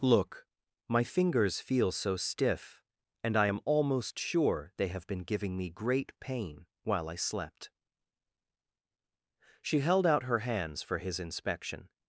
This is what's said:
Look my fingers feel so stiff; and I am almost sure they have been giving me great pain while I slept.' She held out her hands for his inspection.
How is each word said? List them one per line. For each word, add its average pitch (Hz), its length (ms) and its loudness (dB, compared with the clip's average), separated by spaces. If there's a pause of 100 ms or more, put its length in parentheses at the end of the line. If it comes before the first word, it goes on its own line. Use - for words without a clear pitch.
Look 120 460 2 (420)
my 117 160 2
fingers 131 560 2
feel 120 300 2
so 95 260 -2
stiff; - 640 -4 (420)
and 113 140 0
I 104 100 4
am 101 200 0
almost 143 520 0
sure 98 600 0
they 95 120 0
have 92 180 -6
been 92 160 -4
giving 95 340 -2
me 92 140 -4
great 123 480 -2
pain 87 480 -6 (160)
while 87 260 0
I 85 60 -6
slept.' - 560 -8 (1900)
She - 160 0
held 175 260 2
out 151 200 4
her 123 140 2
hands 98 440 -2
for 87 160 -2
his 87 200 -4
inspection. 85 720 -6 (200)